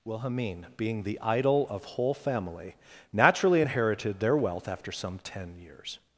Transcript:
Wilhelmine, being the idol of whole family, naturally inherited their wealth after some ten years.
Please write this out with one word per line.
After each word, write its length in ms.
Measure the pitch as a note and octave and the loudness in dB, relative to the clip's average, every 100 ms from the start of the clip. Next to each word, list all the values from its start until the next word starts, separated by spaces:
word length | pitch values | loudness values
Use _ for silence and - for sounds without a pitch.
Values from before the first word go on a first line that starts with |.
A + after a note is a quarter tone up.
Wilhelmine, 600 | A2+ A2 B2+ B2 A2+ F2 F2+ - | -8 -6 -4 -2 -4 -6 -12 -4
being 260 | A2+ A2 | -2 -2
the 160 | G2 G#2+ | -4 -4
idol 460 | A2 A#2 C3+ C#3+ C#3 | 0 2 4 2 0
of 140 | G2+ | -6
whole 280 | - - B2 | -8 -2 -2
family, 640 | C#3+ C#3+ A#2+ F2+ E2+ F2+ - - - - | -2 -2 -2 -4 -10 -14 -16 -20 -20 -6
naturally 480 | G#2 C#3 - F#3+ F3 | 6 6 8 4 4
inherited 600 | D3 C3 A2 G#2 A2 F#2 | 4 2 2 2 -2 0
their 180 | A2 D3 | 2 2
wealth 320 | G#2+ F2 - | 2 -2 -6
after 220 | F#2 - | -8 -8
some 280 | - F#2+ F#2 | -8 -8 -8
ten 320 | - G2 F2 F2 | -10 -10 -12 -14
years. 400 | E2+ C#2 - - _ | -18 -16 -14 -16 _